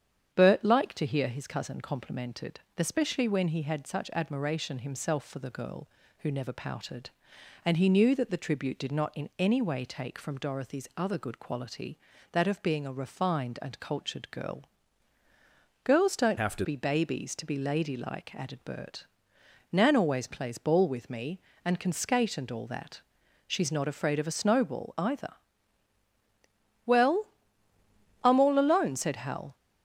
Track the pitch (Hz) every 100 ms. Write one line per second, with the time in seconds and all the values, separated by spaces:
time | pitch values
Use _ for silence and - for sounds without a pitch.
0 | _ _ _ - 185 208 208 247 - -
1 | 139 143 120 123 - 139 135 135 - 135
2 | - 127 123 120 - - _ - 165 -
3 | 294 - 240 196 175 165 143 151 - 190
4 | - 170 156 139 147 156 - 131 139 135
5 | - 151 - 131 127 - 120 - 147 _
6 | _ _ 156 139 131 123 135 127 - 127
7 | - _ _ - - - 175 165 190 190
8 | 233 269 240 180 - 143 135 - 131 151
9 | 151 - 143 - 185 254 202 131 123 -
10 | 127 - - 135 143 135 131 139 - -
11 | 190 175 - 117 - 123 123 - 127 147
12 | _ - - 170 175 202 175 151 143 131
13 | 131 - 185 160 123 117 135 - - 147
14 | - 131 127 - - - 139 _ _ _
15 | _ _ _ _ _ _ _ _ - 294
16 | 392 - 226 135 104 - 98 139 143 151
17 | 165 - 135 - 156 143 139 151 151 127
18 | - - - - 131 131 - 127 - -
19 | - _ _ _ _ - _ 175 247 285
20 | 165 127 - - 127 117 - 170 180 123
21 | - 120 131 185 _ _ 175 180 185 160
22 | - 247 226 - 127 117 113 - - -
23 | _ _ _ _ _ - 160 156 143 -
24 | 156 147 156 - 208 247 175 120 - -
25 | 190 285 - - _ _ _ _ _ _
26 | _ _ _ _ _ _ _ _ - 240
27 | 254 370 427 _ _ _ _ _ _ _
28 | _ _ 247 262 277 277 285 359 254 131
29 | - 131 135 - 143 - _ _